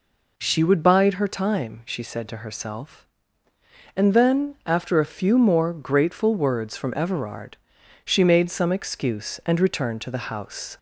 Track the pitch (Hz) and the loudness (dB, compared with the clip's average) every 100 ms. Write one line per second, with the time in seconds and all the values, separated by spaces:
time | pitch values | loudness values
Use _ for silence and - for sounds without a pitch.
0 | _ _ _ _ - - 165 185 170 190 | _ _ _ _ -4 0 2 4 6 4
1 | 196 185 202 - 196 202 113 113 - - | 4 0 -6 -2 -2 -2 -4 -10 -12 -12
2 | 117 117 110 110 110 - - 107 - - | -8 -8 -8 -10 -10 -10 -8 -8 -12 -20
3 | _ _ _ _ _ _ _ - - - | _ _ _ _ _ _ _ -20 -10 2
4 | 202 208 247 277 285 277 - 170 - 165 | 4 6 4 2 -2 -8 -2 -2 2 0
5 | 147 - 185 254 226 170 165 170 131 143 | 0 -2 2 4 4 4 0 -4 0 2
6 | 165 - 220 208 139 120 110 - 131 120 | 2 0 -2 2 0 -2 -6 -6 -6 -4
7 | 175 175 107 107 110 - _ _ _ _ | -4 -4 -6 -10 -14 -20 _ _ _ _
8 | - - 175 170 175 - 175 190 - - | -4 2 6 6 2 -2 -2 -2 -6 -4
9 | 131 107 - - - 170 185 - 123 110 | -4 -4 -8 -8 -2 2 2 0 -4 -4
10 | - 120 - 107 101 - - - | -6 -8 -6 -8 -8 -12 -14 -16